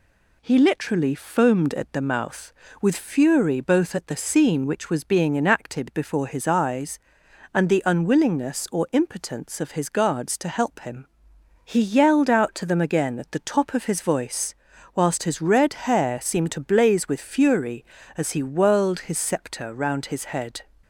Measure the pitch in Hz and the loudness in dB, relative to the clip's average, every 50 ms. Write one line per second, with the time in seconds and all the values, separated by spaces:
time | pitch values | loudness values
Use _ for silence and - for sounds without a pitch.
0 | _ _ _ _ _ _ _ _ _ - 254 254 269 381 - _ - - 214 180 | _ _ _ _ _ _ _ _ _ 2 4 6 6 4 2 _ -4 -2 -2 0
1 | 151 135 147 - - - - - 233 247 220 185 156 139 - - - _ - 139 | 0 0 -2 -4 -10 -4 0 2 4 4 4 4 2 0 -2 -4 -8 _ -6 -4
2 | 135 135 127 120 113 - - - - - _ _ - - - - - 202 185 - | -2 0 -2 -2 -4 -6 -12 -18 -18 -20 _ _ -20 -20 -10 0 0 0 0 -2
3 | - - - 277 285 320 330 294 208 156 135 131 127 - 180 185 180 - - 185 | -10 -4 2 4 4 6 6 4 4 2 0 -2 2 2 2 2 2 0 -4 -8
4 | _ - 151 - - - - 302 311 247 165 139 135 139 160 - - - 175 151 | _ -6 -8 -6 -6 0 4 4 4 6 4 2 0 -2 -4 -6 -4 -4 -4 -4
5 | - _ 196 180 165 151 143 143 143 185 220 - _ - - 156 123 117 _ 160 | 0 _ 2 2 2 2 2 2 2 2 2 0 _ -10 -8 -8 -8 -6 _ -6
6 | 143 - - 147 139 127 - 135 - 165 170 180 156 131 127 131 143 147 - - | -6 -4 -4 -4 -4 -4 -6 -6 -2 0 0 0 0 -2 -4 -6 -8 -10 -12 -16
7 | _ _ _ _ _ _ _ _ - - - 190 190 175 196 190 - 185 175 170 | _ _ _ _ _ _ _ _ -20 -4 0 0 2 4 2 2 2 2 0 2
8 | 170 180 254 302 320 233 175 139 123 131 139 - - - - 170 165 - - 277 | 2 4 4 4 4 2 0 -2 -4 -6 -8 -8 -10 -6 -4 -4 -2 0 2 0
9 | 349 - - 190 - - 135 113 - - - - 151 - - 160 139 - - - | 0 0 -4 -14 -10 -10 -10 -10 -10 -12 -8 -8 -8 -6 -6 -8 -8 -4 -2 0
10 | 220 208 147 123 123 - - - - 175 - - 240 - _ - - 123 120 127 | 0 0 0 -4 -6 -8 -8 -8 -8 -8 -2 -2 -4 -4 _ -14 -14 -14 -14 -14
11 | 135 _ _ _ _ _ _ _ _ _ _ _ _ - - 240 220 190 202 262 | -18 _ _ _ _ _ _ _ _ _ _ _ _ -2 0 0 0 2 4 4
12 | 285 311 302 294 285 254 233 226 214 - _ - 185 170 180 170 170 151 - 160 | 6 6 6 4 4 4 4 2 2 0 _ -10 -4 -2 0 0 0 0 0 0
13 | 143 131 120 120 127 _ - 156 _ - - 285 285 - - 247 - - 202 165 | 0 0 -4 -8 -10 _ -8 -8 _ -2 -2 -2 -2 0 -4 -4 -2 -2 -4 -2
14 | - 180 156 131 123 120 - - - - - _ _ _ _ - - - _ - | 0 0 0 0 -2 -4 -6 -8 -8 -8 -10 _ _ _ _ -20 -20 -8 _ 0
15 | 180 175 165 - - 175 143 - 160 170 208 254 294 302 - - - 254 247 202 | 2 2 0 -2 -4 -4 -4 -2 0 2 4 4 2 2 -2 -6 -2 0 0 2
16 | 143 123 123 123 - - - 180 165 160 - 160 139 - 196 214 233 226 208 180 | 2 0 -2 -4 -6 -4 -2 -2 -2 -2 -4 -8 -4 0 2 4 4 4 2 0
17 | - - 143 - - - - - 285 285 262 180 127 120 120 117 _ _ - - | 0 -4 -6 -6 -6 -8 0 2 2 4 4 2 -2 -6 -10 -12 _ _ -20 -20
18 | - - - - 156 - - 156 135 131 139 165 190 202 208 202 196 190 185 175 | -20 -14 -8 -8 -6 -4 -4 -4 -4 -4 0 2 4 4 4 4 2 0 -2 -4
19 | - - 165 - - - 180 - _ - - - 123 113 113 123 143 143 143 139 | -6 -8 -6 -6 -4 -4 -4 -6 _ -12 -14 -12 -12 -12 -6 -4 -2 -2 -2 -4
20 | 135 - 147 131 - - - 139 120 117 _ - - _ _ _ _ | -6 -6 -8 -8 -8 -8 -8 -8 -8 -8 _ -18 -20 _ _ _ _